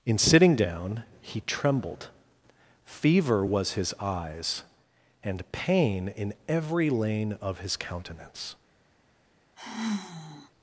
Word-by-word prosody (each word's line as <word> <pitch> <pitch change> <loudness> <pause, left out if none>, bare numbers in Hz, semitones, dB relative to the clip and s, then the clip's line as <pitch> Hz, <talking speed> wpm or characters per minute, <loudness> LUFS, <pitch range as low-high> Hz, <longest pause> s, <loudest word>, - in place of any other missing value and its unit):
In 115 -3 +2
sitting 165 - +9
down, 100 +1 -2 0.2
he 110 - -8
trembled; 135 +2 -2 0.8
fever 150 - +3
was 100 -1 0
his 95 -6 -2
eyes, 85 -5 -4 0.6
and 95 -2 -7
pain 110 - +1
in 105 -1 -6
every 160 0 0
lane 110 -4 -1
of 95 -2 -6
his 95 -1 -2
countenance. 85 -2 -10
105 Hz, 95 wpm, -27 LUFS, 95-135 Hz, 0.8 s, sitting